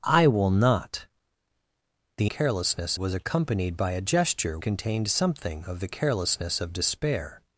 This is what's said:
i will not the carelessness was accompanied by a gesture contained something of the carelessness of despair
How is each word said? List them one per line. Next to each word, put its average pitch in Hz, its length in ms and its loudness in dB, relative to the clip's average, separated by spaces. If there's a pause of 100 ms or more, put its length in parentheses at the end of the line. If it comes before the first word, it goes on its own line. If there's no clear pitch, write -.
i 165 220 6
will 104 240 6
not 104 560 2 (1120)
the 104 140 0
carelessness 98 720 -2
was 92 200 -4
accompanied 95 640 -2
by 95 140 0
a 92 100 -4
gesture 107 600 0
contained 110 500 -2
something 87 560 -2
of 90 140 -8
the 90 80 -4
carelessness 92 720 -2
of 87 140 -6
despair 92 720 -4 (140)